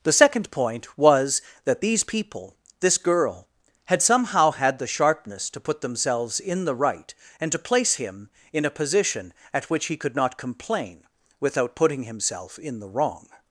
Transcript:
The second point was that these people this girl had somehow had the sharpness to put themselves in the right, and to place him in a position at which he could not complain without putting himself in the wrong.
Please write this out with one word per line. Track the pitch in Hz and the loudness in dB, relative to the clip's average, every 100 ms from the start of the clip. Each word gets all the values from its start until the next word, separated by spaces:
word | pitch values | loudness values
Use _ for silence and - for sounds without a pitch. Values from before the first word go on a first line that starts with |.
The | - | 2
second | 147 285 247 - | 6 6 6 -6
point | - 120 117 - - | -4 -2 -4 -12 6
was | 147 139 135 131 - - | 6 6 2 -4 -6 -6
that | - 123 | -2 0
these | 208 220 | 0 0
people | - 220 208 95 95 _ - _ | -2 -4 -6 -12 -14 _ -20 _
this | 185 185 | 0 2
girl | 175 175 131 90 - _ _ _ - | 2 2 0 -4 -18 _ _ _ -2
had | 180 | 0
somehow | - 247 240 190 156 | 4 2 2 4 4
had | 139 135 131 | 4 0 0
the | 123 | -8
sharpness | - 151 156 107 98 - | 2 2 2 -6 -12 -10
to | - | -8
put | - - | -6 -4
themselves | 127 120 139 120 117 - | -6 -4 -2 -2 -2 -6
in | 190 180 | -4 -4
the | 170 | -4
right, | 123 139 87 - - - - | 0 0 -2 -16 -20 -20 -8
and | 160 | -6
to | 240 | -6
place | - 247 247 | 0 0 0
him | - 110 98 104 _ _ | -2 -6 -10 -20 _ _
in | 156 | -4
a | 147 | -4
position | - 143 196 196 - 90 _ - | -2 0 0 0 -6 -10 _ -6
at | 139 - | -6 -2
which | 160 - | -4 -2
he | 151 | -4
could | 143 | -4
not | 127 131 - | 0 -2 -2
complain | 127 120 - 220 104 85 _ _ _ _ | -10 -10 -6 -6 -6 -14 _ _ _ _
without | 139 139 123 | -2 0 -2
putting | - 160 139 | 0 0 0
himself | 117 113 - 92 90 - | -8 -6 -6 -8 -12 -14
in | 151 117 | -10 -10
the | 101 | -6
wrong. | 110 143 82 - - _ | -2 -2 -4 -18 -20 _